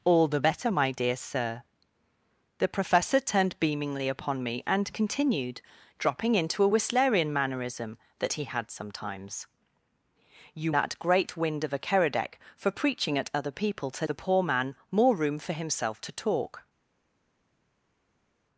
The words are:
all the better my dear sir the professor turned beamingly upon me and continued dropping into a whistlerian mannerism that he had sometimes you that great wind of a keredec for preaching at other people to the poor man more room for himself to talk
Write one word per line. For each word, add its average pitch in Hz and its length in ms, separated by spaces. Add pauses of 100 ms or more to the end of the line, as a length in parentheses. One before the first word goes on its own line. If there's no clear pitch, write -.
all 165 240
the 143 140
better 170 300
my 139 200
dear 123 240
sir 120 480 (920)
the 190 100
professor 185 520
turned 190 400
beamingly 143 500
upon 135 320
me 120 240
and 196 280
continued 202 680 (380)
dropping 214 340
into 175 300
a 196 60
whistlerian 214 680
mannerism 127 640 (220)
that 110 140
he 147 120
had 120 260
sometimes 101 760 (1080)
you 156 180
that - 260
great 185 360
wind 156 300
of 139 80
a 139 60
keredec 151 600 (200)
for - 120
preaching 190 460
at 135 180
other 147 180
people 202 400
to - 140
the 151 100
poor 185 300
man 131 320 (160)
more 226 240
room 151 240
for - 120
himself 147 500
to - 100
talk - 520 (1900)